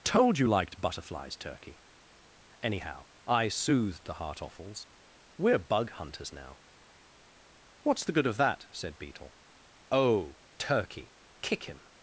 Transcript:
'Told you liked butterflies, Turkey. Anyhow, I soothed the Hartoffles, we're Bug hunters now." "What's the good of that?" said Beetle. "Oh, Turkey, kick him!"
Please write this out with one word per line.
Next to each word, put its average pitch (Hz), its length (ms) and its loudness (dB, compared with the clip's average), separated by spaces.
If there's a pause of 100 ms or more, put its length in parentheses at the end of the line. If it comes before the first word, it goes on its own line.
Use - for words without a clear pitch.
'Told 233 360 6
you 131 80 6
liked 95 360 2
butterflies, 82 540 -6
Turkey. - 440 -12 (840)
Anyhow, 87 420 -6 (220)
I 113 220 2
soothed 110 560 0
the 85 100 -8
Hartoffles, 80 720 -10 (500)
we're 185 220 4
Bug 107 320 0
hunters 71 420 -12
now." 67 240 -16 (1300)
"What's - 220 2
the 190 80 0
good 147 140 4
of 107 100 0
that?" 127 340 2
said 80 280 -10
Beetle. 71 340 -14 (580)
"Oh, 113 460 2 (200)
Turkey, - 560 -4 (280)
kick - 240 -4
him!" 69 160 -14 (220)